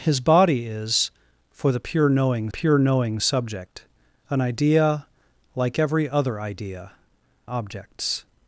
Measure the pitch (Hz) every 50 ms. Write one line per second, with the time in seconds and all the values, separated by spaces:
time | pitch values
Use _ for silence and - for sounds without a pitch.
0 | - 160 147 131 123 160 156 175 190 175 147 120 117 117 110 107 110 110 - -
1 | - - _ _ _ _ _ _ _ _ _ - - 139 123 123 - - - 160
2 | 151 143 135 135 135 131 123 113 107 110 - - - 160 147 143 135 135 135 131
3 | 123 113 110 107 - - - 131 120 110 107 95 92 _ _ - - _ _ _
4 | _ _ _ _ _ _ 143 131 127 123 123 - 147 151 156 160 156 156 151 147
5 | - _ _ _ _ _ _ _ _ _ _ 127 127 123 123 - 156 143 156 160
6 | 156 127 135 147 135 127 110 104 107 104 101 - 107 98 92 90 90 98 - _
7 | _ _ _ _ _ _ _ _ _ - 123 123 107 98 - 101 95 _ _ -
8 | - - - - - _ _ _ _